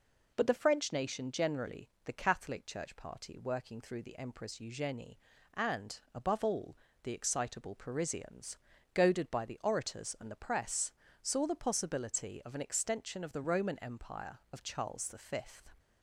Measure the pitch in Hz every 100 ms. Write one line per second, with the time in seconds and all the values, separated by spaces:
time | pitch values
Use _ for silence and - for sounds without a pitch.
0 | _ _ _ - 233 240 302 294 - 147
1 | 135 - 131 127 160 143 117 - - _
2 | - - 196 180 - 120 - 101 80 -
3 | - - - - 127 127 - 113 - 120
4 | - - 127 - 110 - 113 123 143 120
5 | - - _ - - - 226 123 104 -
6 | _ - 185 214 220 160 - - _ _
7 | 127 117 - 135 120 - - 104 - 135
8 | 165 90 - 64 - - _ - _ -
9 | 180 180 147 120 113 113 208 208 - 110
10 | - - 110 107 - 214 - - - _
11 | - - - 269 302 339 - - 175 139
12 | 117 - 101 98 120 139 - - - 226
13 | - 190 165 143 143 180 196 147 123 117
14 | - 104 - - _ - - - 113 -
15 | - 110 - 135 - - - - _ _